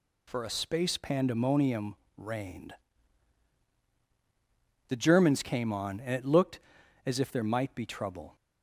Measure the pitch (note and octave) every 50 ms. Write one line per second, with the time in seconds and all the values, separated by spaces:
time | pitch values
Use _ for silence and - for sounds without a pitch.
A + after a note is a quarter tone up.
0 | _ _ _ _ _ - - B2+ A2+ - - - - _ D#3+ E3 F3+ F3 - -
1 | - - C#3+ C3+ C3 B2+ A#2 A#2 A#2+ C3 C#3+ D3 C#3+ C3 A#2+ G#2+ G#2 G#2 G2+ _
2 | _ _ _ - G2 G#2 A2+ G#2+ G2+ F#2 E2+ - - - - _ _ _ _ _
3 | _ _ _ _ _ _ _ _ _ _ _ _ _ _ _ _ _ _ _ _
4 | _ _ _ _ _ _ _ _ _ _ _ _ _ _ _ _ _ - C3+ A#2
5 | A2+ D3+ E3+ F#3 F#3 D#3 C3+ - - - C#3+ B2 A#2 A2+ G#2 G2+ G2 G2+ G2 G#2
6 | C3+ B2 B2+ B2+ B2+ C3+ D3 F3 F#3 - - - _ - - - - _ _ _
7 | _ C3+ B2+ C3 C3+ - - B2+ A2 G#2+ A2+ B2 C3 C3 _ - A2+ - - -
8 | A2 G2 F2+ F2 D#2 D#2+ - _ _ _ _ _